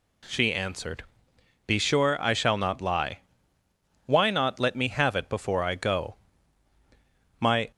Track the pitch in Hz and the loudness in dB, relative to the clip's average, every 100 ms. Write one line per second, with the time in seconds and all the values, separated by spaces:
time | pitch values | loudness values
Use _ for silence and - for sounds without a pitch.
0 | _ _ - - 117 85 95 - 82 - | _ _ -10 0 0 0 -6 -6 -8 -10
1 | - _ _ _ _ _ - 107 - 147 | -14 _ _ _ _ _ -2 0 2 2
2 | 143 143 - 113 120 104 95 90 92 87 | 2 0 0 2 2 2 0 -2 -2 0
3 | 73 - _ _ _ _ _ _ _ _ | -2 -8 _ _ _ _ _ _ _ _
4 | - 147 208 185 131 - 123 127 127 143 | 0 2 4 2 0 0 -2 0 -4 0
5 | 139 92 - 107 - 92 87 92 107 92 | 0 0 -4 -6 -2 0 0 -2 0 0
6 | - - _ _ _ _ _ _ _ _ | -4 -12 _ _ _ _ _ _ _ _
7 | _ _ _ _ 117 117 113 | _ _ _ _ 2 2 0